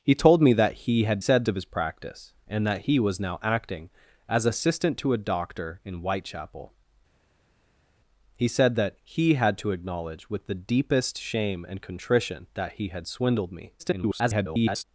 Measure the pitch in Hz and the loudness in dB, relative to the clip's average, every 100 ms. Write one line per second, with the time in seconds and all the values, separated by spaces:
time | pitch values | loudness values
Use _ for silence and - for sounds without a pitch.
0 | - 135 160 170 143 110 107 - - 117 | 2 6 8 8 8 6 2 0 0 2
1 | 107 104 - 127 113 95 - 98 80 - | 2 0 2 2 2 -4 -6 -4 -6 -6
2 | - - - _ - 107 107 101 - 151 | -16 -16 -20 _ -8 -4 -2 -2 0 2
3 | 104 92 95 90 110 117 - 85 80 _ | 2 -2 -6 -4 -2 -2 -4 -10 -12 _
4 | _ _ - 113 113 - 165 165 170 123 | _ _ -4 0 0 0 -2 0 -2 -2
5 | 135 117 104 90 85 - 82 85 98 87 | -2 -2 -2 -4 -4 -8 -10 -10 -12 -8
6 | 90 98 - 82 76 76 - _ _ _ | -4 -4 -6 -12 -12 -14 -18 _ _ _
7 | _ _ _ _ _ _ _ _ _ _ | _ _ _ _ _ _ _ _ _ _
8 | _ _ _ _ 120 - 127 113 101 - | _ _ _ _ -2 2 2 2 -2 -4
9 | - - 165 139 110 101 104 92 90 87 | -10 0 2 4 2 2 -4 -4 -4 -6
10 | 82 80 - 101 - 95 92 123 - 135 | -6 -10 -8 -8 -6 -8 0 0 2 0
11 | - - - 110 104 90 87 95 - 87 | 0 -8 -6 -2 -2 -4 -8 -12 -10 -12
12 | - 120 - 82 - - 87 - 101 87 | 2 2 2 -10 -10 -8 -8 -6 -6 -6
13 | 85 - 123 113 87 85 - _ - 185 | -10 -2 0 0 -2 -10 -16 _ -6 -2
14 | 110 - 123 107 98 113 113 101 - | -2 0 0 0 0 0 0 0 -8